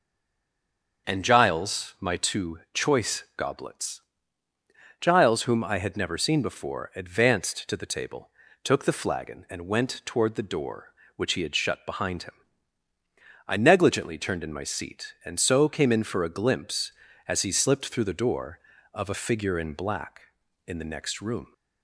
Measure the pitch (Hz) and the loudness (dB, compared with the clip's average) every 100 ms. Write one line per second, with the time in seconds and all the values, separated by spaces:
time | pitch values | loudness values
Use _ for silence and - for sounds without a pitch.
0 | _ _ _ _ _ _ _ _ _ _ | _ _ _ _ _ _ _ _ _ _
1 | - 95 90 120 110 82 101 - - _ | -4 -2 6 8 8 4 -2 -6 -8 _
2 | 92 90 - 110 87 80 _ - - 135 | -4 -2 -2 -2 -4 -8 _ -2 2 2
3 | - - - - 71 - 65 - - - | 2 -6 -8 -6 -6 -6 -12 -8 -10 -10
4 | _ _ _ _ _ _ _ _ - _ | _ _ _ _ _ _ _ _ -20 _
5 | - 180 135 113 - 117 98 101 95 101 | 4 6 6 4 2 0 2 -2 -2 -2
6 | 90 85 - 156 104 - 69 65 - - | -4 -2 2 2 0 -4 -8 -8 -8 -10
7 | 90 87 120 107 - - - 101 - - | -6 4 4 4 -2 -8 -6 -8 -6 -6
8 | 64 65 - _ - _ - 139 - - | -6 -10 -16 _ -20 _ 0 2 2 -2
9 | 95 67 57 64 - 87 90 107 127 - | -4 -4 -6 -14 -14 -12 -2 0 0 -4
10 | - 123 110 110 104 85 67 50 - _ | -4 0 0 0 -4 -6 -6 -10 -16 _
11 | - - 90 - 78 - - - - - | -20 -6 -4 -2 -2 -2 -2 -4 -6 -4
12 | 95 87 - _ _ _ _ _ _ _ | -4 -4 -10 _ _ _ _ _ _ _
13 | _ _ - - - 98 127 185 156 - | _ _ -20 -20 -4 4 6 8 6 4
14 | 80 78 - 92 80 73 69 - - - | -6 -8 -4 -4 -4 -6 -6 -6 -8 -12
15 | - - - 87 - 131 151 - 135 110 | -18 -14 -10 -2 4 4 4 4 4 4
16 | 107 98 85 82 117 87 - - - _ | 2 -2 -2 0 0 0 -4 -6 -6 _
17 | - - - 87 101 87 - 135 - - | -20 -18 -6 -2 0 0 2 0 -2 -2
18 | 104 82 120 71 64 85 _ - _ 104 | -2 0 -2 -2 -6 -14 _ -20 _ -8
19 | 98 98 - 113 101 87 80 69 95 95 | -6 -6 -2 -2 0 -2 -4 -4 -4 -4
20 | - - - _ _ _ - 85 80 73 | -8 -16 -20 _ _ _ -10 -8 -8 -8
21 | - - 101 110 67 _ _ _ | -8 -8 -6 -6 -8 _ _ _